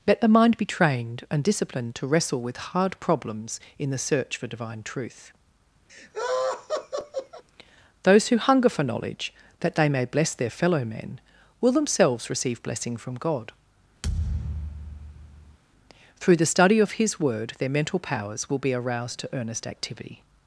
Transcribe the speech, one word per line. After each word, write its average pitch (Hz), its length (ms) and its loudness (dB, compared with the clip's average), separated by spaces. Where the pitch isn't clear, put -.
Let 202 120 4
the 233 80 4
mind 226 300 6
be 208 80 -4
trained 123 640 0
and 147 140 0
disciplined 131 520 -2
to 143 120 -6
wrestle 147 340 2
with 120 160 -6
hard - 420 -2
problems 113 600 -4
in 143 140 -4
the 131 80 -4
search - 360 0
for - 120 -10
divine 113 340 -10
truth. - 500 -10
Those 202 260 6
who 240 100 2
hunger 254 300 4
for - 140 0
knowledge - 500 -6
that - 160 -2
they 156 120 4
may 131 180 2
bless 151 280 0
their 120 160 -2
fellow 170 340 0
men 110 360 -10
will 247 120 6
themselves 190 580 2
receive 123 340 -2
blessing 120 320 -6
from 127 180 -10
God. 123 380 -4
Through 175 180 6
the 156 100 4
study 190 320 6
of 202 120 4
His - 280 -2
word 117 400 0
their 131 100 -2
mental 151 300 0
powers 107 500 -6
will 139 80 -2
be 131 160 0
aroused 120 460 -4
to - 120 -10
earnest 117 360 -6
activity. - 560 -12